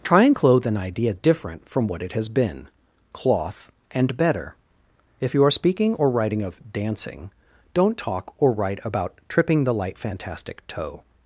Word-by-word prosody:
Try 180 +3 +7
and 285 +3 +7
clothe 125 - +5
an 110 -2 0
idea 100 +4 -2
different 105 - 0
from 125 -5 0
what 90 -4 -6
it 90 - -7
has 110 -1 -2
been 110 - -1 0.4
cloth - - -2 0.2
and 130 0 0
better. 165 -2 0 0.7
If 130 -1 -2
you 140 -1 +5
are 145 - +7
speaking 200 +8 +3
or 145 -7 +3
writing 110 -3 0
of 90 -2 -9
dancing 105 +1 -3 0.4
don't 195 +6 +3
talk 95 - -6
or 140 -4 +5
write 100 -3 -3
about - - -4
"tripping 160 -4 +3
the 125 -2 +1
light 95 -3 -5
fantastic - - -9
toe." - - -9
125 Hz, 170 wpm, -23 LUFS, 105-155 Hz, 0.7 s, Try